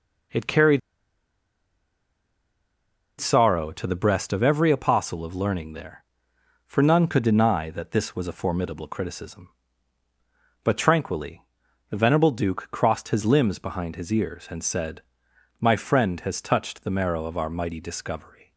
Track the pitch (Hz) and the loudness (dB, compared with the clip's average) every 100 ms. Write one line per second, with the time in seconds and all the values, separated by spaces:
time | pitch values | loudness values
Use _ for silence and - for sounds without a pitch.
0 | _ _ _ 123 - 160 156 139 _ _ | _ _ _ -6 0 4 4 4 _ _
1 | _ _ _ _ _ _ _ _ _ _ | _ _ _ _ _ _ _ _ _ _
2 | _ _ _ _ _ _ _ _ _ _ | _ _ _ _ _ _ _ _ _ _
3 | _ - - 135 113 87 78 - 92 90 | _ -10 0 4 4 2 -2 -6 -2 2
4 | 104 98 - 98 123 147 165 139 - 131 | 2 2 -2 0 2 2 2 2 2 0
5 | - 82 82 92 101 90 78 78 80 - | -2 -8 -8 -4 -2 -2 -6 -12 -14 -18
6 | _ _ _ _ _ _ _ - 143 170 | _ _ _ _ _ _ _ 2 4 4
7 | 165 135 113 107 113 90 80 80 82 110 | 4 2 4 4 4 2 -4 -8 -2 -2
8 | - - 87 - 92 87 90 78 76 - | -2 -6 -8 -4 -4 -2 -4 -6 -10 -6
9 | 90 - 80 - 92 _ _ _ _ _ | -8 -8 -16 -16 -20 _ _ _ _ _
10 | _ _ _ _ _ _ - - - 160 | _ _ _ _ _ _ -2 2 2 2
11 | - 80 73 - _ _ _ _ _ 104 | 0 -6 -6 -14 _ _ _ _ _ 0
12 | 113 156 160 110 98 90 - - 117 107 | 4 6 4 2 -2 -2 -8 0 0 0
13 | - 110 104 147 113 87 95 95 85 82 | -2 -2 2 2 2 -2 -8 -6 -6 -8
14 | 85 110 85 - - 82 - 92 80 78 | -4 -2 -2 -8 -12 -8 -6 -4 -6 -10
15 | _ _ _ _ _ _ 117 110 - 139 | _ _ _ _ _ _ 0 0 2 2
16 | 107 87 98 - - 104 - - 107 95 | 2 -2 -6 -8 -2 -2 -2 -10 -4 -2
17 | 92 82 82 82 80 85 85 82 82 - | -2 -2 -4 -4 -4 -4 -6 -6 -10 -12
18 | - 80 - _ _ | -10 -10 -12 _ _